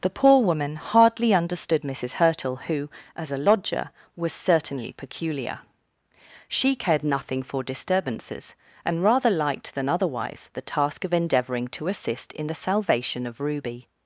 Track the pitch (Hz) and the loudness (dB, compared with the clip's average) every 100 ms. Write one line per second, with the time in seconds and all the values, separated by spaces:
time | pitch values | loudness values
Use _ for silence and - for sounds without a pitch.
0 | 285 - 269 269 208 156 143 151 - 226 | -2 4 6 8 6 0 -2 -6 2 6
1 | 226 226 233 190 170 175 - 156 139 131 | 6 6 2 2 2 -4 0 0 0 -6
2 | 123 - 139 - 131 127 - 151 147 - | -6 2 2 2 -4 -6 -4 -4 -4 -12
3 | - - 151 139 156 214 - - - _ | -18 -12 -6 0 4 2 2 -6 -6 _
4 | _ - 170 - - 165 - 139 113 - | _ -6 -4 -2 2 2 2 -6 -8 -10
5 | 143 - 160 143 120 - _ _ _ _ | -14 -6 -4 -4 -6 -8 _ _ _ _
6 | _ _ - - _ - 269 262 - 151 | _ _ -20 -20 _ 0 0 0 2 2
7 | 151 135 - 131 127 135 127 135 - 185 | 2 -2 -2 -6 -2 -6 -4 -6 0 0
8 | - - - - - - _ _ - 165 | 0 -6 -8 -10 -12 -18 _ _ -4 2
9 | 190 254 247 175 147 143 - - 135 175 | 2 4 2 2 0 -2 -6 -4 -2 0
10 | 175 123 113 - - - - - 147 - | 0 -2 -6 -8 -12 -12 -6 0 0 -2
11 | 175 170 170 127 123 123 123 - 156 202 | -2 0 4 2 2 -4 -4 -4 -4 -2
12 | - 120 - - 151 160 - 208 190 123 | -4 -4 -8 -8 -6 -4 -2 -2 2 0
13 | - 127 123 113 143 147 127 120 - _ | 0 -4 -6 -4 -4 -4 -6 -10 -16 _